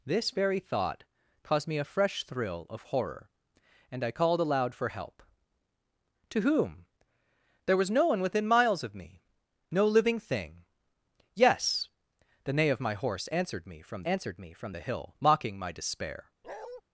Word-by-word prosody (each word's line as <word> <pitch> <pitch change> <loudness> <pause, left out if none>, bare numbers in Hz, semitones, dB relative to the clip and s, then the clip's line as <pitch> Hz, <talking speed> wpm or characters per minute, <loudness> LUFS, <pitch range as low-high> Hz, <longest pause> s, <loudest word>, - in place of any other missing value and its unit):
This 210 - 0
very 195 -1 +1
thought 350 - -3 0.4
caused 150 0 0
me 155 -1 -2
a 145 - -2
fresh 200 +5 0
thrill 110 - -6
of - - -12
horror, - - -4 0.6
and 125 0 -6
I 120 - -1
called 170 +4 +2
aloud 135 -6 +1
for 125 -1 -3
help. 110 -4 -11 1.1
To 220 - +1
whom? 285 +8 +1 0.8
There 190 - +5
was 195 +1 +1
no 290 +8 +5
one 220 - +2
within 210 +3 0
miles 230 - +5
of 110 -3 -8
me 90 -1 -16 0.5
no 200 +4 +5
living 225 +2 +4
thing. 85 - -6 0.7
Yes! - - +4 0.6
the 135 - -2
neigh 155 +1 +4
of 135 - +1
my 105 - -2
horse 100 - -4
answered 155 - -3
me 80 -4 -16
from - - -11
answered 165 - -3
me 85 -4 -16
from 105 -7 -10
the 85 - -9
hill, 80 - -7
mocking 145 -8 +4
my 90 -2 -6
despair. - - -6
150 Hz, 165 wpm, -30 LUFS, -, 1.1 s, There